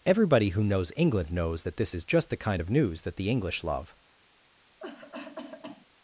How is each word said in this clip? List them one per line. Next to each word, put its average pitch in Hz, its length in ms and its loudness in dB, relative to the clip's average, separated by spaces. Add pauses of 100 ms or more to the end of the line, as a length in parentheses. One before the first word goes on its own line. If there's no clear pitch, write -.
Everybody 165 460 6
who 98 140 2
knows 98 340 2
England 107 340 2
knows 85 340 -2
that - 140 -6
this 101 200 0
is 87 100 -6
just 165 240 0
the 120 80 -4
kind 92 260 -2
of 85 80 -4
news 107 340 0
that - 140 -8
the 98 140 -2
English 98 320 -2
love. 73 340 -6 (2000)